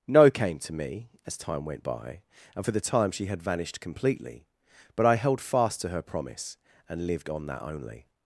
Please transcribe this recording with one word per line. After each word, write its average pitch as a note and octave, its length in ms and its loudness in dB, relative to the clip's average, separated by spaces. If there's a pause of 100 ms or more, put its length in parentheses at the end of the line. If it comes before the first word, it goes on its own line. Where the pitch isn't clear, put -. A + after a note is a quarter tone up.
No C#3+ 240 10
came F2+ 280 -2
to - 140 -10
me, D#2 360 -6 (180)
as - 100 -10
time D2 260 -6
went D2+ 220 -10
by, A#1+ 380 -8 (340)
and G#2 100 -6
for A#2 80 0
the G#2 100 0
time G#2+ 300 2
she G2+ 140 -6
had F#2+ 160 -6
vanished F2 400 -4
completely, D#2+ 680 -4 (480)
but A2+ 100 2
I A#2 100 8
held B2+ 260 0
fast A#2+ 400 0
to F2+ 80 -6
her E2+ 140 -4
promise - 540 -10 (300)
and E2+ 200 -6
lived E2+ 220 -4
on D2+ 180 -6
that C2+ 160 -8
only. B1 440 -12 (180)